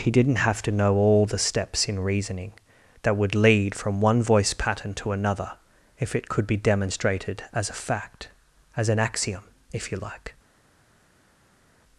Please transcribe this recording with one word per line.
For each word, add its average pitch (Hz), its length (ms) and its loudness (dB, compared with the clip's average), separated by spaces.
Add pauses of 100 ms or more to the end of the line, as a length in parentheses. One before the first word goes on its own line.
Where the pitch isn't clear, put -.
He 120 60 2
didn't 120 380 4
have 113 160 -2
to 113 80 -2
know 101 240 2
all 104 320 4
the 104 100 -4
steps - 500 -2
in 101 120 -4
reasoning 98 540 -4 (500)
that 110 120 2
would 101 200 0
lead 104 400 6
from 101 260 -4
one 113 220 4
voice 107 320 4
pattern 107 400 -4
to - 160 -6
another 98 400 -2 (480)
if - 160 -4
it 120 120 -4
could 107 200 -2
be 110 100 0
demonstrated 98 840 -2 (100)
as 107 160 -4
a - 40 -12
fact - 560 -8 (460)
as 113 140 0
an 107 80 2
axiom, 110 460 -4 (280)
if - 200 -8
you 98 80 -8
like. - 340 -14 (1700)